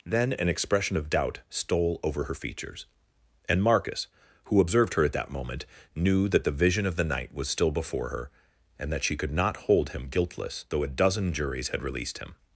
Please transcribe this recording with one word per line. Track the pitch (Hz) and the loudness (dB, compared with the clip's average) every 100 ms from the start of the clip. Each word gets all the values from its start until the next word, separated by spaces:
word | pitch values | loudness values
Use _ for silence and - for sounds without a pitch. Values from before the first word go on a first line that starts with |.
Then | - 113 123 | 0 2 2
an | - 87 | 2 0
expression | 82 - 101 - 87 | 0 0 0 2 -2
of | 76 | 0
doubt | 82 65 - _ | 0 0 -4 _
stole | - - 87 85 87 | -10 0 2 2 0
over | - 76 | -2 -2
her | 73 | -4
features; | 69 57 - - - - _ _ _ _ _ - | -4 -8 -10 -12 -14 -20 _ _ _ _ _ 0
and | 90 | 4
Marcus, | 107 113 - - - _ _ _ | 6 4 2 -8 -12 _ _ _
who | - 101 | 2 4
observed | 87 113 113 | 6 4 4
her | - | 2
at | 76 | 2
that | 64 - | 0 -4
moment, | 69 62 62 - - - | -6 -6 -8 -12 -18 -12
knew | 78 92 95 101 | 0 2 4 4
that | - | 2
the | - | 2
vision | 71 87 98 98 | 2 2 2 -2
of | 85 | -2
the | |
night | 80 64 64 | -2 -2 -6
was | 71 67 | -8 -6
still | - 80 | 0 0
before | 78 73 65 60 | 0 -4 -4 -4
her, | 60 64 _ _ _ _ - | -6 -10 _ _ _ _ -10
and | 71 | -6
that | 73 | -4
she | - 73 | -2 -4
could | 73 | -2
not | 78 95 - - | 0 -2 -2 2
hold | 98 - | 4 4
him | 64 65 | -6 -4
guiltless | 87 87 - 50 - - | -2 -2 -4 -8 -10 -6
though | 76 | -4
a | 69 | -2
dozen | 65 95 95 92 | 2 2 2 -2
juries | 78 71 65 - | -2 -4 -4 -6
had | - | -4
released | 69 64 60 - | -4 -6 -8 -10
him. | - - _ | -14 -16 _